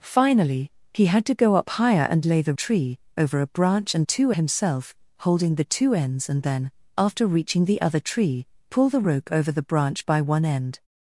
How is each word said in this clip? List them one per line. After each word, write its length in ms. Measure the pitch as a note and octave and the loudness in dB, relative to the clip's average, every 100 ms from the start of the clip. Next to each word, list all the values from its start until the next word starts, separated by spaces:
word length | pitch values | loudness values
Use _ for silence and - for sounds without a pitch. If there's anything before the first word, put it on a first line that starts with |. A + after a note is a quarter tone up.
Finally 680 | - B3+ C4+ B3 D3+ C3 C#3 - - | 0 2 4 2 2 -2 -6 -14 -12
he 120 | - | 0
had 200 | F#3+ G#3 | 2 2
to 80 | A3 | 0
go 220 | B3+ A3+ | 2 4
up 140 | G3 - | 2 0
higher 380 | - A#3+ F#3+ - | -2 2 2 2
and 160 | E3 | 0
lay 160 | D#3+ E3 | 2 0
the 120 | D#3 | 0
tree 460 | C#3 - G#3+ B2+ B2 - - | -4 -2 -2 -2 -6 -10 -2
over 240 | D3+ C#3+ | -2 0
a 60 | C#3+ | -4
branch 480 | - F3+ G3+ G3+ | 0 0 0 -2
and 140 | E3 | -2
two 300 | D3+ - C4+ | -2 0 0
himself, 680 | E3+ D#3 - G3 C3 - - - _ | 0 -2 -2 -2 -4 -8 -20 -20 _
holding 360 | F3+ F3 E3+ D3+ | 0 2 0 0
the 80 | |
two 300 | D3+ - C4+ | -4 -2 0
ends 360 | G3+ C3+ C3 - | 0 -2 -4 -4
and 120 | C#3 | -4
then, 300 | C#3 C3 C3 - - - | -2 -4 -6 -10 -10 -2
after 300 | G3+ - A3 | -2 0 0
reaching 400 | E3 D#3 F3 F3+ | 0 0 0 2
the 160 | G3+ | 2
other 180 | E3+ D3+ | 0 -2
tree, 460 | - - F#3+ B2 - - _ | -4 -2 -2 -2 -8 -20 _
pull 180 | - C4+ | 0 2
the 120 | C4+ | 2
rope 300 | G3 C#3 - | 0 0 0
over 220 | D#3+ D3+ | -2 0
the 100 | D#3 | -4
branch 440 | C#3+ D#3 C#3 C#3 - | -2 0 0 -2 0
by 160 | D3+ | 0
one 240 | C#3+ D3+ D#3+ | 2 0 0
end. 340 | C#3 B2+ C3 _ _ | -2 -4 -10 _ _